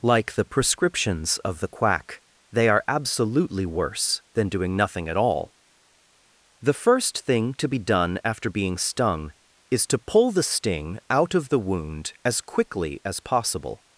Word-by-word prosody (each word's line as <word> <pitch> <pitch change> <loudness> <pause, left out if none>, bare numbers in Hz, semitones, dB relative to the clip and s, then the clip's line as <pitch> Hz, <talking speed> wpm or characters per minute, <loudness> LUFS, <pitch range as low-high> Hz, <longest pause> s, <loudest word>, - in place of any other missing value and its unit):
Like 120 -2 +3
the - - 0
prescriptions 125 - +2
of 95 -5 -4
the - - -3
quack, - - -1 0.3
they 115 -1 +4
are 105 -1 +5
absolutely 125 - 0
worse 80 - 0
than 110 -4 0
doing 95 0 -2
nothing 95 -4 0
at 80 - -5
all. - - 0 1.1
The 145 - +2
first 245 - +3
thing 120 -1 0
to 150 +3 -1
be 135 -2 -2
done 90 -4 +1
after 110 -1 -2
being 95 -3 -3
stung, 90 - -1 0.4
is - - +4
to - - +1
pull 230 +4 +4
the 180 -6 +2
sting 85 - -1
out 160 +7 +3
of 160 -7 +1
the 140 - +3
wound 80 -7 -5
as 120 -1 +2
quickly 85 - -3
as - - -3
possible. - - -2
110 Hz, 160 wpm, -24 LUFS, 90-140 Hz, 1.1 s, are